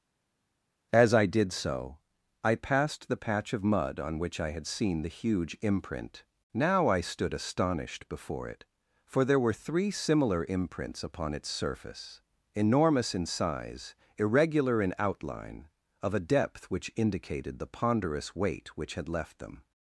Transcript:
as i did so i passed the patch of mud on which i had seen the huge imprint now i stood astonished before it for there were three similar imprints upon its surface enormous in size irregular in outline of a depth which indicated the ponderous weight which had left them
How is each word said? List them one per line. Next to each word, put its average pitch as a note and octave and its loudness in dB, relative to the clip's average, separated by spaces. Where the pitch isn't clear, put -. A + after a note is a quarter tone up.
as A#2 8
i G#2+ 8
did G2 2
so C2 -6
i A2+ 4
passed C#3 -2
the B2+ 0
patch G#2 -2
of G#2 -4
mud F2+ 2
on D#2 -4
which E2+ -4
i D#2+ -2
had D#2 -8
seen F2+ -2
the E2+ -6
huge F#2+ -2
imprint E2 -4
now E3 2
i F#2+ 4
stood - -4
astonished D#2 -2
before C2+ -8
it - -14
for C3 2
there C#3 4
were A#2+ 4
three F3+ -2
similar A#2+ 2
imprints D#2+ -4
upon D2+ -6
its - -8
surface - -6
enormous B2+ 4
in F2 -2
size B1 -4
irregular B2+ 4
in F#2 2
outline B1 -6
of G2+ 0
a F#2 -2
depth - 0
which F#2 -4
indicated D2+ -2
the C#2+ -8
ponderous F#2 -2
weight - -4
which - -6
had D#2 -6
left E2 -6
them - -14